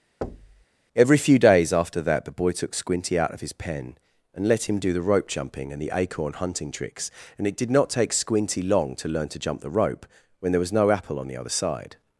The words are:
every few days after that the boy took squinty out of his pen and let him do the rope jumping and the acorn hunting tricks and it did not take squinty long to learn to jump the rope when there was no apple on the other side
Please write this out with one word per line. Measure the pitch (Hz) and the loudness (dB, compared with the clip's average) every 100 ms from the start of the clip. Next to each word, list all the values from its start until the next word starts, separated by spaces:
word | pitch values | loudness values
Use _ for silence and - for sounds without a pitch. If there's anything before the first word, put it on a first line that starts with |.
| _ _ - - - _ _ _ _ 117 | _ _ -10 -10 -20 _ _ _ _ 4
every | 123 147 | 6 6
few | - 131 | 6 8
days | 117 92 80 | 8 6 4
after | 85 82 87 | 0 0 -2
that | 78 76 | 0 0
the | - | -2
boy | 76 90 | -2 -2
took | 85 - | -2 -6
squinty | - - 90 87 87 | -6 -4 -4 0 0
out | 80 | 0
of | - | -4
his | 76 | -12
pen | - 92 73 64 - _ _ _ | -10 -8 -8 -10 -16 _ _ _
and | 90 101 | -4 2
let | 113 - | 2 0
him | 101 | -2
do | 95 | 0
the | 87 | 0
rope | 90 98 - | 2 2 0
jumping | - 67 - 67 | -8 -8 -8 -10
and | 71 | -8
the | 76 | -4
acorn | 92 92 - 76 | -2 -4 -4 -6
hunting | 71 90 87 73 | -6 -8 -6 -10
tricks | - 65 - - - - - | -8 -10 -8 -12 -12 -20 -4
and | 101 | -4
it | 98 | -2
did | 117 | 2
not | 135 - | 2 2
take | 123 101 | 0 0
squinty | - - 110 104 - | -2 0 0 0 -2
long | 90 101 71 65 | 2 2 2 -6
to | 80 | -4
learn | 80 76 | -2 -4
to | 76 | -4
jump | 80 71 | -6 -6
the | 71 | -2
rope | 92 85 60 - _ _ _ | 0 0 -2 -14 _ _ _
when | 92 | 0
there | 90 | 0
was | 87 | 2
no | 107 104 | 2 4
apple | 101 - 71 | 2 -2 -8
on | 65 | -6
the | 64 | -10
other | 62 | -6
side | - 90 64 - - _ | -4 -2 -4 -10 -20 _